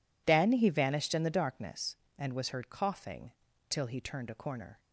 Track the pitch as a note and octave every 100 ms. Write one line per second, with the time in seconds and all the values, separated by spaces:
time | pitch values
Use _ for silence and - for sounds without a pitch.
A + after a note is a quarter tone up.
0 | _ _ - D#3 G3+ B3+ A3 D#3 C3+ D3
1 | - E3 D#3+ F3 D3 - F#2 - - -
2 | _ - C#3 B2+ B2+ C3 - - G3 -
3 | - C#2 A#2 _ _ _ _ - B2+ B2+
4 | - C#3 A#2+ A2 D3+ B2+ F#2 G#2+ _